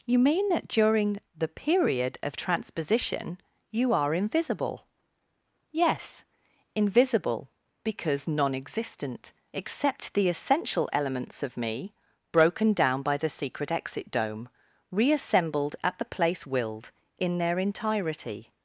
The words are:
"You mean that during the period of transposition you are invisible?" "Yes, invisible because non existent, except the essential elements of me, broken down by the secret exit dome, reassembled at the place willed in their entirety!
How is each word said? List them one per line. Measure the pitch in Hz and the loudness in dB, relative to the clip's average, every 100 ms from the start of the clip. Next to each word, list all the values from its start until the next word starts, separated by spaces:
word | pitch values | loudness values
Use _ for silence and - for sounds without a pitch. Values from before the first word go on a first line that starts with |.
"You | - 247 | 4 4
mean | 262 330 403 | 6 4 2
that | 339 - | 0 0
during | - 214 220 208 202 _ 156 | 2 4 4 0 -2 _ -4
the | 160 | -4
period | - - 359 247 127 127 - | -2 0 2 2 2 -2 -4
of | 147 - | -8 -6
transposition | - 175 - - 156 240 - - - 180 _ _ _ | -2 -2 -2 -6 0 0 0 -4 -6 -10 _ _ _
you | 220 254 | -2 2
are | 175 143 | 2 2
invisible?" | 165 208 320 330 180 127 - _ _ _ _ _ _ _ _ _ | 0 0 0 0 -2 -2 -4 _ _ _ _ _ _ _ _ _
"Yes, | 311 339 156 - - _ _ _ _ _ - | 0 0 0 -4 -8 _ _ _ _ _ 0
invisible | 208 214 262 220 131 110 113 _ _ _ | 4 4 4 2 0 -4 -6 _ _ _
because | 226 214 165 143 165 | -6 -2 -2 0 0
non | 151 143 | 0 0
existent, | 135 139 - 233 - 139 120 - _ _ | 0 -6 -6 -6 -6 -6 -8 -14 _ _
except | - - - - - - | -10 -8 -2 -2 -2 -4
the | - 185 | 0 0
essential | 170 - 294 208 - 151 | 0 2 0 2 -2 0
elements | 147 139 131 123 - | 0 0 -2 -6 -6
of | 135 - | -6 -4
me, | 117 113 190 _ _ _ _ | -4 -4 -8 _ _ _ _
broken | 165 165 - 220 | 6 6 6 2
down | 196 139 131 | 4 2 2
by | 139 143 | 0 0
the | 156 | -2
secret | - 139 - 147 | -4 -6 -6 -4
exit | 165 - - - | -4 -4 -8 -4
dome, | 123 110 110 123 _ _ _ _ | -2 -2 -4 -12 _ _ _ _
reassembled | 180 254 302 - 202 165 147 143 - | 0 2 2 2 2 2 0 -2 -2
at | 180 - | -4 -4
the | - | -10
place | - 170 175 | 0 0 0
willed | 139 131 113 110 113 _ _ _ | -2 -2 -2 -6 -14 _ _ _
in | 180 175 | -2 0
their | 170 175 | 0 0
entirety! | 190 - 214 214 170 156 123 104 - _ | -2 -2 -2 -2 -2 -4 -6 -8 -12 _